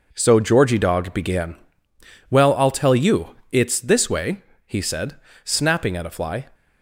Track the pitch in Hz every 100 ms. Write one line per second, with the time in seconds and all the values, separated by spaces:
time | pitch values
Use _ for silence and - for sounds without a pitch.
0 | _ - - 113 107 117 139 113 95 90
1 | 90 98 90 90 82 82 _ _ _ _
2 | - - _ 131 139 139 135 - 139 127
3 | 180 156 78 - _ 123 120 - 120 240
4 | - 80 95 196 _ _ _ 104 - 78
5 | - - _ - - - 151 170 110 90
6 | 82 - 82 104 139 _ _ _